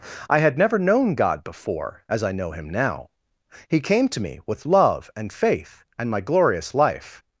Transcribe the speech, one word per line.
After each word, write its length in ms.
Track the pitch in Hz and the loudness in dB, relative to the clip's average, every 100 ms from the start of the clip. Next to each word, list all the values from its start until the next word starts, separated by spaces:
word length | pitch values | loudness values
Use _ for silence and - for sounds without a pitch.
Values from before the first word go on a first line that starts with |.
| - - - | -18 -18 0
"I 80 | 151 | 2
had 180 | 156 135 | 2 4
never 220 | 220 220 | 2 2
known 340 | 180 233 247 | 2 2 2
God 300 | 135 98 78 | 2 0 0
before 580 | 82 - 117 80 69 - - | -8 -10 -6 -6 -6 -12 -6
as 140 | 110 | -2
I 80 | 104 | -2
know 220 | 95 87 | -4 -6
him 180 | 80 76 | -8 -6
now. 400 | 95 131 69 - _ _ _ _ - - | -2 -2 -4 -14 _ _ _ _ -20 -2
He 120 | 160 | -2
came 300 | - 214 262 | 2 2 2
to 120 | - | -2
me 180 | 92 65 - | -6 -6 -8
with 180 | 107 | -6
love 460 | 143 190 143 73 - | 2 4 4 2 -8
and 160 | - 107 | -10 -10
faith 520 | - 226 147 - - _ | -2 0 0 -6 -20 _
and 140 | - 117 | -8 -4
my 120 | 104 | -4
glorious 520 | 95 180 160 90 - | 0 2 4 2 -4
life. 500 | 131 147 - - - _ _ | 2 2 0 -12 -20 _ _